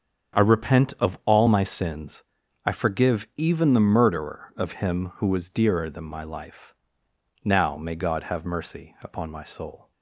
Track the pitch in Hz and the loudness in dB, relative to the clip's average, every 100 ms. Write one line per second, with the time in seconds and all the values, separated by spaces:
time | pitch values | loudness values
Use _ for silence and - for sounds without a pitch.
0 | _ _ _ 101 104 110 - 131 135 - | _ _ _ 2 4 4 4 4 4 0
1 | 98 - - 107 117 104 95 - 87 78 | -2 -2 2 4 6 4 0 -4 -6 -6
2 | 78 - _ _ _ _ - 92 113 101 | -12 -16 _ _ _ _ -6 -2 -2 2
3 | 127 113 - - 160 165 160 123 104 110 | 2 2 -4 -4 -2 2 4 4 4 6
4 | 120 82 73 69 - - 87 - 98 90 | 4 2 -6 -12 -16 -6 -6 -4 -4 -2
5 | 90 - 98 95 90 - 110 87 80 78 | -6 -4 -2 -2 -2 0 0 0 -4 -10
6 | 80 80 78 78 76 - - _ _ _ | -12 -12 -10 -12 -14 -20 -20 _ _ _
7 | _ _ _ _ 104 98 80 73 80 82 | _ _ _ _ 0 2 2 -2 -8 -4
8 | 90 78 - 85 85 85 - - 76 _ | -2 -4 -4 -8 -6 -8 -8 -16 -20 _
9 | - 95 80 78 76 - 78 - _ _ | -14 -10 -10 -12 -14 -12 -12 -14 _ _